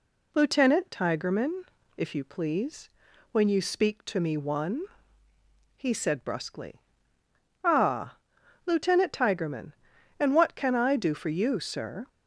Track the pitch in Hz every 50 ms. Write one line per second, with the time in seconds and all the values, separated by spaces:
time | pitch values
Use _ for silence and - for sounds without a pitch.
0 | _ _ _ _ _ _ _ 302 294 285 - 294 277 254 277 359 359 _ - -
1 | 190 175 165 156 185 180 185 208 247 302 359 370 359 _ _ _ _ _ _ -
2 | 170 - - 147 135 _ - - 165 151 156 185 233 302 - - - _ _ _
3 | _ _ _ _ _ _ - 226 214 208 202 196 185 - - _ 220 214 208 _
4 | _ - - 190 170 160 156 151 139 147 147 147 151 170 220 294 370 - - _
5 | _ _ _ _ _ _ _ _ _ _ _ _ _ _ _ _ - 262 233 -
6 | - 170 151 127 _ 123 104 123 - - - - 127 - - _ _ _ _ _
7 | _ _ _ _ _ _ _ _ _ _ _ _ - 359 320 269 208 147 127 117
8 | 90 - - _ _ _ _ _ _ _ _ _ _ 349 339 320 - 359 359 359
9 | 381 311 - - 262 220 190 175 170 151 139 113 - 151 - _ _ _ _ _
10 | _ _ _ _ 294 269 277 311 339 - _ - - 262 254 240 240 262 285 247
11 | - 160 151 - - 165 156 170 208 269 269 160 - - - 151 113 104 127 180
12 | 262 _ _ _ _